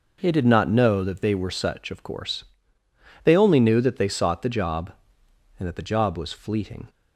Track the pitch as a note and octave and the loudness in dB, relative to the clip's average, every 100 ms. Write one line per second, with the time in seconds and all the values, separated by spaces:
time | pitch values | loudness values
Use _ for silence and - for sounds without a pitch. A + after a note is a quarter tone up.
0 | _ _ F3+ D#3 B2 A2 D#2+ A2+ B2 G2+ | _ _ -2 2 4 4 4 2 2 2
1 | F#2+ F2 G#2+ G2 F2+ - F2+ - - - | -4 -2 -2 -2 -4 -6 -6 -6 -14 -14
2 | - - - - - _ _ _ _ _ | -12 -12 -10 -12 -14 _ _ _ _ _
3 | - - - E3+ G#3+ D3 A2+ A2+ B2 - | -20 -2 2 4 6 6 4 4 2 -2
4 | G2 - F2+ E2+ B2 A#2 F2 D#2+ F#2 - | -4 0 -2 -2 -4 -4 -4 -4 -8 -18
5 | _ _ _ _ _ _ F2+ E2 E2 A2 | _ _ _ _ _ _ -10 -10 -4 -2
6 | G#2 E2+ D#2+ - - G#2+ F#2+ - - _ | -2 -4 -10 -12 -6 -6 -6 -14 -18 _
7 | _ | _